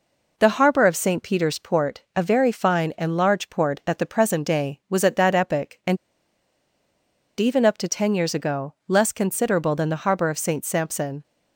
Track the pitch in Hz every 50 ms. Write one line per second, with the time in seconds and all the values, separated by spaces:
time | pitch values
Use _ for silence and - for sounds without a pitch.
0 | _ _ _ _ _ _ _ _ 214 220 - - 269 294 277 269 233 185 165 -
1 | - 190 180 165 - - 196 180 170 156 - - _ - 180 160 147 139 - -
2 | _ _ _ 190 175 180 214 254 269 247 220 - - 185 180 170 160 160 - -
3 | 165 165 165 170 180 196 202 190 - _ - - 160 143 143 - _ - 165 -
4 | 170 - - 226 220 214 185 160 147 170 165 147 143 139 139 _ _ _ 190 190
5 | 196 185 - - 185 185 185 180 185 _ 165 143 139 _ - _ _ 185 185 -
6 | _ _ _ _ _ _ _ _ _ _ _ _ _ _ _ _ _ _ _ _
7 | _ _ _ _ _ _ _ - 208 247 247 269 233 214 208 - - 175 - -
8 | 208 208 208 185 170 160 - 151 - 151 143 139 135 147 _ _ _ - 185 196
9 | 220 - - - 202 190 - - 233 - 202 170 156 160 151 147 160 156 160 151
10 | - 196 190 180 175 160 156 - - - 156 139 - - - 165 160 156 - -
11 | 147 139 135 147 - _ _ _ _ _ _